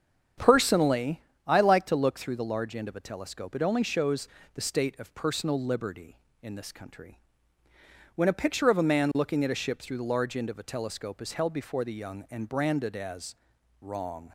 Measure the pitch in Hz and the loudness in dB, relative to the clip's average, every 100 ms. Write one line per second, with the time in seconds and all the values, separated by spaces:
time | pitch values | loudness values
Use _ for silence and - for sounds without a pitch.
0 | _ _ _ - - 262 - 185 151 123 | _ _ _ 4 8 8 6 4 4 2
1 | 123 160 _ _ - 170 202 190 - 151 | 0 -6 _ _ 2 4 6 6 4 2
2 | 135 - - 120 113 110 113 113 104 98 | 2 0 -8 -6 -4 -4 -4 -6 -8 -10
3 | - 98 95 - 92 131 165 233 233 - | -12 -12 -12 -12 -10 -2 0 0 0 0
4 | 143 143 - - - - - 151 135 - | 0 0 -6 -18 -16 -8 -2 -2 -2 -6
5 | 113 - 156 - 160 143 127 123 110 90 | -16 -6 -4 -2 -2 -2 0 -2 -4 -8
6 | 82 - _ _ 117 101 - - 92 - | -18 -20 _ _ -12 -12 -12 -16 -18 -16
7 | 90 - _ _ _ _ _ _ - - | -20 -20 _ _ _ _ _ _ -20 -20
8 | - - 175 180 - - 262 190 160 147 | -12 2 2 4 -2 4 4 6 4 4
9 | 143 143 143 151 139 127 - 123 - 127 | 4 2 2 2 0 -2 -4 -6 -6 -6
10 | 120 123 123 127 117 104 - 127 110 - | 0 0 0 -4 -6 -8 -8 -6 -6 -6
11 | 104 98 113 - 165 156 - 135 120 107 | -10 -10 -10 -2 -2 -2 -4 -4 -4 -6
12 | 101 98 - 120 110 131 151 151 117 101 | -8 -10 -10 -8 -4 -2 0 0 -2 -6
13 | 95 90 - - _ _ _ _ 98 101 | -8 -8 -14 -18 _ _ _ _ -10 -8
14 | 90 82 82 | -6 -10 -14